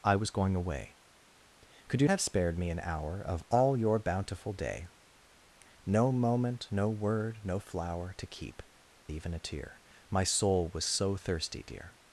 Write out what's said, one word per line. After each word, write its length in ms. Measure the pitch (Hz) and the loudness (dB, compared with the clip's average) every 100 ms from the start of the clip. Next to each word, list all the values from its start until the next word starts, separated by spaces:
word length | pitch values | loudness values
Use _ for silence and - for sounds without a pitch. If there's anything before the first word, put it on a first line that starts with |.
I 120 | 104 | 6
was 160 | 101 110 | 4 2
going 240 | 104 95 | 0 2
away, 400 | 92 87 69 53 - - - - - - - - - - | 2 -2 -4 -8 -18 -20 -20 -20 -20 -20 -20 -20 -20 -4
Could 140 | 127 | 2
you 80 | 147 | 4
have 140 | 196 | 4
spared 360 | - 98 87 85 | 2 2 2 2
me 120 | 87 | -2
an 100 | 82 | -2
hour 400 | - 78 76 92 | -4 -4 -4 -6
Of 240 | - 90 - | -4 -4 2
all 260 | 117 135 131 | 4 6 4
your 220 | 110 110 | 2 2
bountiful 560 | 90 90 95 95 - | 2 -2 -2 -6 -8
day? 340 | 95 65 50 85 - - - - - - - - - - | -6 -6 -6 -12 -18 -20 -20 -20 -20 -20 -20 -20 -10 2
No 260 | 104 127 | 4 4
moment, 560 | 127 117 123 120 123 - | 4 2 2 0 -4 -4
no 200 | 101 104 | 0 0
word, 500 | 107 104 110 113 110 | 0 0 0 -2 -6
no 140 | 101 92 | -4 -4
flower 560 | - 90 85 85 90 - | -4 -6 -4 -4 -6 -10
To 80 | - | -12
keep; 360 | - - - - - - - - | -12 -12 -14 -20 -20 -20 -20 -10
even 220 | 76 85 | -8 -6
a 60 | 82 | -6
tear? 420 | - 73 - - - - - | -6 -8 -10 -16 -20 -20 -2
My 140 | 95 | 0
soul 460 | 92 - 101 92 85 | 2 2 4 4 2
was 160 | 82 | -2
so 320 | - - 98 98 | -2 0 0 -2
thirsty, 460 | - 85 - - | -2 -4 -4 -8
dear! 340 | - - - - - | -12 -14 -14 -20 -20